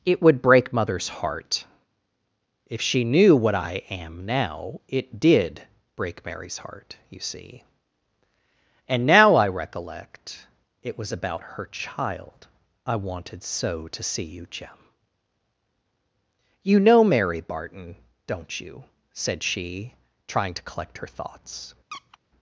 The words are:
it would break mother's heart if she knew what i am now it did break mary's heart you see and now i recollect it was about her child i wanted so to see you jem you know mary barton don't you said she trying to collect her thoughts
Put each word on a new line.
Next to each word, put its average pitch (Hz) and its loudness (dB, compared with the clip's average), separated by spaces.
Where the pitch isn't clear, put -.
it 180 0
would 156 8
break 127 6
mother's 101 -2
heart - -6
if 113 -10
she 127 0
knew 156 8
what 110 2
i 90 -4
am 87 -12
now 101 -4
it 127 -6
did 101 4
break 90 -8
mary's 85 -12
heart - -18
you - -18
see - -14
and 123 -2
now 196 8
i 104 6
recollect 85 -10
it 120 -8
was 107 -8
about 90 -6
her 98 -10
child - -8
i 123 -2
wanted 92 -8
so 82 -6
to - -10
see - -6
you 85 -12
jem - -14
you 202 6
know 226 8
mary 98 2
barton 85 -10
don't 85 -8
you 85 -16
said 87 -6
she 92 -8
trying 98 -2
to - -12
collect - -12
her - -12
thoughts - -16